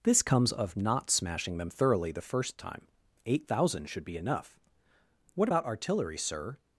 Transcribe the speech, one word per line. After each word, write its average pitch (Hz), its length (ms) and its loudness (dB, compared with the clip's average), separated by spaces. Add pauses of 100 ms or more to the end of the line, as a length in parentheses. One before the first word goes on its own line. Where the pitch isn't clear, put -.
This 233 180 6
comes 123 300 4
of 101 240 -4
not 110 340 0
smashing 85 480 -2
them 85 120 -4
thoroughly 95 420 2
the 82 100 -6
first - 360 -4
time. - 300 -12 (380)
Eight 113 220 0
thousand 110 400 0
should - 180 -8
be 85 120 -8
enough." 98 420 -4 (760)
"What 214 140 2
about 165 220 2
artillery, 110 520 -2
sir?" 82 400 -6 (220)